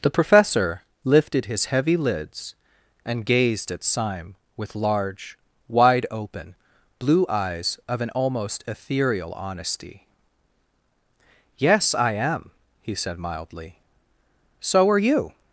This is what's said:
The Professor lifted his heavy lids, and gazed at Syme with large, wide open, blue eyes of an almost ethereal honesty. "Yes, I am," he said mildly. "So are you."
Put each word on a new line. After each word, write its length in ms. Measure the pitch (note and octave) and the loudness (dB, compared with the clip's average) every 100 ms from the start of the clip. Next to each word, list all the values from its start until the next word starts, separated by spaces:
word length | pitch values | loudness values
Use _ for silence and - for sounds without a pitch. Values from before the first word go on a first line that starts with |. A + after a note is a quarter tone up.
The 80 | D3 | 2
Professor 680 | - D#3+ G#3 G3+ A2+ F2+ E2+ _ _ | 0 6 6 6 0 0 -4 _ _
lifted 420 | C3 D3 - C#3 | 4 4 4 -2
his 200 | G2 A2 | -2 -6
heavy 300 | - C3 D3+ | 0 0 2
lids, 600 | E3+ C#3 F2 D2+ - - - _ _ _ _ | 0 0 -2 -6 -12 -16 -18 _ _ _ _
and 200 | - A#2+ | -6 -6
gazed 460 | A2 B2 B2 A2 - | 0 2 2 0 -6
at 120 | F2+ | -8
Syme 520 | - - A2 F#2 E2 - _ - | -6 -4 -4 -6 -10 -18 _ -12
with 180 | G#2 | -10
large, 640 | G#2+ G#2+ G#2 G2 F#2+ - - _ _ - | -2 0 0 -2 -6 -16 -18 _ _ -2
wide 400 | A#2 B2 B2+ - | 6 6 6 -2
open, 460 | A2 G#2+ - E2 - _ _ _ _ | -8 -8 -12 -14 -20 _ _ _ _
blue 260 | B2+ E3+ F#3 | 2 2 2
eyes 480 | G#2 F#2+ E2+ F2 - - | -2 -2 -4 -6 -8 -6
of 140 | A#2+ | -4
an 80 | A#2 | -4
almost 520 | B2+ C3 B2 G2+ - - | -2 -2 -2 -6 -8 -10
ethereal 640 | G#2+ - C3+ C3+ G2+ E2+ | -12 -4 -2 0 -2 -6
honesty. 760 | F2+ F#2+ F2+ D#2+ - F2+ - _ _ _ _ _ _ _ _ _ _ _ _ _ _ _ _ | -10 -10 -8 -8 -8 -12 -18 _ _ _ _ _ _ _ _ _ _ _ _ _ _ _ _
"Yes, 360 | C#3 G#3 - | 2 4 2
I 200 | - A#2+ | 0 0
am," 360 | G#2 C3 D#3 - _ _ _ | 0 -2 -4 -10 _ _ _
he 140 | - | -10
said 240 | G2+ F#2+ F2 | -8 -8 -6
mildly. 640 | E2+ D#2+ E2 E2+ E2 - _ _ _ _ _ _ _ _ | -8 -8 -10 -14 -16 -18 _ _ _ _ _ _ _ _
"So 280 | - F#3+ F#3+ | 0 2 4
are 100 | G3+ | 4
you." 340 | G#3+ D4+ D#2+ _ _ | 2 0 -2 _ _